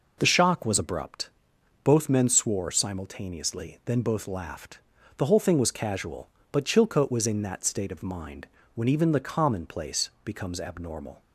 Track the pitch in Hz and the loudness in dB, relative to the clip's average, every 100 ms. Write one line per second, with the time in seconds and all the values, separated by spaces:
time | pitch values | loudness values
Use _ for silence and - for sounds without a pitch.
0 | _ _ 147 - 180 170 113 104 - 85 | _ _ 2 6 4 4 0 0 0 -6
1 | 67 - - _ _ _ _ _ - 156 | -6 -12 -14 _ _ _ _ _ 4 4
2 | - 131 123 - 120 98 82 - 101 95 | 6 4 4 4 2 -2 -2 -2 -2 -6
3 | 98 - 95 82 - 90 82 - - 123 | -10 -10 -10 -6 -6 -6 -12 -10 -2 0
4 | 113 107 - 92 82 69 - - _ _ | 2 -2 -4 -8 -8 -12 -16 -20 _ _
5 | - - 139 208 202 160 113 - 110 98 | -20 -4 4 4 4 4 2 0 -4 -4
6 | 87 64 - _ _ 143 139 220 220 156 | -6 -10 -14 _ _ -4 2 4 4 2
7 | 139 120 117 104 101 - - - 98 90 | 2 0 0 -2 -4 -4 -4 -4 -6 -6
8 | 92 90 76 71 - _ _ - 117 151 | -8 -8 -10 -14 -18 _ _ -2 0 4
9 | 165 143 - - 156 98 78 - 71 - | 4 2 0 0 2 0 -6 -10 -6 -6
10 | - _ - - 95 87 82 85 85 78 | -6 _ -12 -8 -8 -6 -8 -10 -10 -10
11 | 69 69 _ | -12 -16 _